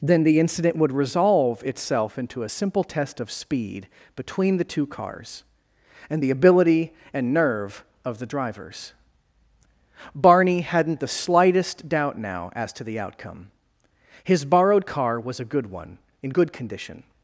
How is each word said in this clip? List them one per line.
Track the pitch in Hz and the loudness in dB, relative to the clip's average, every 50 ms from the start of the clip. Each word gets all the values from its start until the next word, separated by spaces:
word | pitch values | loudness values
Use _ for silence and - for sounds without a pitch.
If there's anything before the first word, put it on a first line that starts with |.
Then | 143 147 175 165 156 | 2 4 4 4 6
the | 160 156 156 | 6 6 6
incident | 165 165 - - 165 170 165 | 4 2 0 0 0 0 2
would | 160 156 143 | 2 0 2
resolve | 127 139 139 127 - 175 185 208 208 165 135 120 117 110 - | 2 -2 -2 0 0 0 2 4 4 4 2 0 -2 -4 -6
itself | 135 127 - - - 143 117 110 104 - | -8 -8 -8 -6 -2 -2 -2 -2 -2 -4
into | 139 123 120 - 127 113 | -10 -10 -8 -8 -8 -8
a | |
simple | 104 - - 202 196 - 202 175 | -8 -6 -4 -6 -2 -2 -2 -4
test | - - 156 143 - - - | -2 -4 -4 -4 -4 -6 -10
of | 120 - | -10 -10
speed | - - - _ 147 127 113 98 98 101 98 _ _ - - _ _ | -10 -14 -6 _ -4 -4 -4 -6 -8 -12 -14 _ _ -20 -20 _ _
between | - 127 - - - 190 190 190 | -14 -14 -8 -4 0 0 2 2
the | 175 170 | 0 -2
two | - - 160 143 | -2 -2 -4 -4
cars, | 143 - - 104 98 104 - 113 - - - _ _ _ _ _ _ _ _ _ _ _ - - - | -4 -6 -10 -10 -10 -10 -12 -16 -18 -18 -20 _ _ _ _ _ _ _ _ _ _ _ -20 -10 -6
and | 151 160 | -4 -2
the | 143 131 | 0 0
ability | 131 123 151 180 180 180 175 165 160 160 165 160 _ _ _ - | 2 6 8 8 8 8 6 6 4 2 0 -4 _ _ _ -8
and | - 139 123 120 | -6 -4 -2 0
nerve | 139 165 165 139 113 107 101 101 - - - _ _ _ _ | 2 2 2 2 0 -2 -6 -8 -10 -18 -20 _ _ _ _
of | 127 117 104 | -8 -8 -8
the | 123 | -10
drivers. | - - 143 131 117 104 101 80 82 - - - - _ _ _ _ _ _ _ _ _ _ _ _ _ _ _ _ _ _ _ _ _ - - - _ | -8 -6 -4 -4 -6 -6 -10 -16 -16 -16 -18 -18 -20 _ _ _ _ _ _ _ _ _ _ _ _ _ _ _ _ _ _ _ _ _ -20 -20 -16 _
Barney | 143 131 180 175 180 185 185 180 175 | 4 6 8 8 8 6 4 2 0
hadn't | 165 - 175 170 156 160 160 - | -2 0 0 0 2 0 -2 -4
the | 143 | -4
slightest | - - - - - 175 170 180 190 180 190 180 - - - - 147 | -6 -6 -8 -2 2 4 6 6 6 4 2 0 -2 -10 -14 -6 -4
doubt | 165 151 147 143 - 101 | -2 -2 -2 -2 -4 -6
now | 110 98 92 90 87 90 - | -8 -6 -6 -8 -8 -8 -8
as | 120 113 104 - | -8 -8 -8 -8
to | - 123 | -12 -10
the | 110 110 110 | -10 -8 -8
outcome. | 101 92 - - - 90 87 85 90 101 _ _ _ _ _ _ _ _ _ _ _ _ - - | -8 -10 -12 -14 -16 -16 -16 -16 -20 -20 _ _ _ _ _ _ _ _ _ _ _ _ -20 -14
His | _ - 185 160 143 | _ 0 0 0 4
borrowed | 135 180 180 185 196 208 202 196 | 4 4 6 6 6 4 2 2
car | - - 147 131 117 117 117 | -2 -4 -2 -2 -2 -2 -2
was | 113 127 123 - | -6 -8 -10 -10
a | 123 | -8
good | 110 143 143 120 98 | -4 -4 -4 -4 -4
one, | 92 87 80 85 90 _ _ _ _ _ | -12 -14 -14 -16 -18 _ _ _ _ _
in | - 135 | -12 -4
good | 131 180 170 147 | 0 0 0 0
condition. | - - 127 104 101 90 - - 85 - - _ _ _ | -2 -12 -10 -10 -10 -12 -12 -16 -16 -20 -20 _ _ _